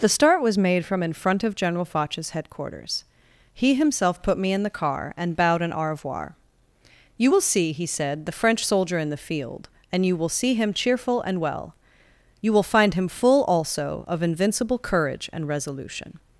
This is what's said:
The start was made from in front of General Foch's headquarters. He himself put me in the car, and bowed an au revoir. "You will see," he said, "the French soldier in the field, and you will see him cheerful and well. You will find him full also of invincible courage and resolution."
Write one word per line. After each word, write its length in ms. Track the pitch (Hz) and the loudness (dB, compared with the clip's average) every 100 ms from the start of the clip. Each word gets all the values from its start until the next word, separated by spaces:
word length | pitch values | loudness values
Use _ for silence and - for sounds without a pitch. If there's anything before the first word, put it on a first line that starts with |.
The 80 | 214 | 2
start 320 | - 294 349 | 6 6 6
was 160 | 233 202 | 2 2
made 260 | 190 180 | 2 2
from 200 | 165 190 | 0 -2
in 100 | 165 | -2
front 300 | 156 190 190 | -2 0 0
of 100 | 226 | -2
General 320 | 202 180 175 | -2 -2 -2
Foch's 460 | 175 156 151 - 160 | -2 -2 -4 -6 -8
headquarters. 720 | 160 - - 139 69 - - _ _ _ _ _ | -8 -10 -10 -10 -10 -10 -10 _ _ _ _ _
He 220 | - 254 | 0 2
himself 480 | 269 302 - 180 175 | 4 2 2 0 0
put 160 | - 185 | -2 0
me 120 | 190 | 0
in 120 | 196 | 0
the 120 | 208 | -2
car, 380 | - 151 139 - | -2 -4 -4 -8
and 220 | - 175 165 | -6 -4 0
bowed 240 | 170 170 | 2 2
an 100 | 170 | -2
au 120 | 160 | -2
revoir. 540 | 156 156 139 80 73 - _ _ _ _ _ _ _ - | -4 -4 -8 -8 -10 -14 _ _ _ _ _ _ _ 0
"You 140 | 247 | 4
will 120 | 381 | 4
see," 320 | - 202 165 | 4 0 0
he 120 | 156 | -2
said, 400 | 170 - 143 151 | -6 -4 -4 -4
"the 140 | 156 - | -6 0
French 260 | 226 226 | 2 2
soldier 320 | - 196 180 175 | 2 0 2 -2
in 120 | 151 | -2
the 80 | 147 | -6
field, 500 | - 156 120 139 - _ _ | -6 -6 -6 -12 -16 _ _
and 140 | 180 | 0
you 100 | 185 | 2
will 140 | 175 165 | 0 -2
see 260 | - 247 | 0 0
him 180 | 233 214 | 0 0
cheerful 480 | - 247 247 - 247 | 0 0 0 0 -2
and 180 | - 185 | -2 -2
well. 340 | 156 - - _ _ _ _ _ _ _ | -2 -4 -10 _ _ _ _ _ _ _
You 100 | 214 | 2
will 100 | 208 | 2
find 320 | 190 220 208 | 4 4 4
him 140 | 165 185 | 2 -2
full 360 | - 247 277 - | 2 6 6 4
also 600 | 170 151 - 143 151 - | 2 0 -4 -4 -6 -4
of 160 | 170 | -2
invincible 560 | 170 160 202 - 226 247 | 0 2 0 0 -2 -2
courage 520 | - 185 147 127 - | 0 0 0 -4 -10
and 160 | - 147 | -8 -4
resolution." 720 | 147 143 135 - - - - _ | -4 -4 -10 -10 -12 -14 -20 _